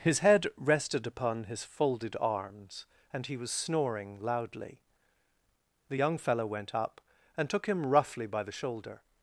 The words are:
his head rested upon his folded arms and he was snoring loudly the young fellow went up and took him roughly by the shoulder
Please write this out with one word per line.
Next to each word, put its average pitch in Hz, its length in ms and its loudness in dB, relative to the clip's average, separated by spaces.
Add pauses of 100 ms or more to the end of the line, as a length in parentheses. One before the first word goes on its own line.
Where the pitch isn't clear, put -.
his - 180 4
head 202 280 8 (100)
rested 139 480 2
upon 117 380 -2
his 107 200 -8
folded 120 560 -2
arms 101 680 -4 (260)
and 127 140 -8
he 139 100 -8
was 120 140 -8
snoring 110 680 -2
loudly 113 600 -6 (1080)
the 139 80 -4
young 151 220 2
fellow 117 300 0
went 104 260 -6
up 113 280 -4 (360)
and 151 140 -2
took 202 160 -2
him 185 180 0
roughly 135 400 4
by 107 200 -2
the 101 80 -8
shoulder 110 480 -8 (220)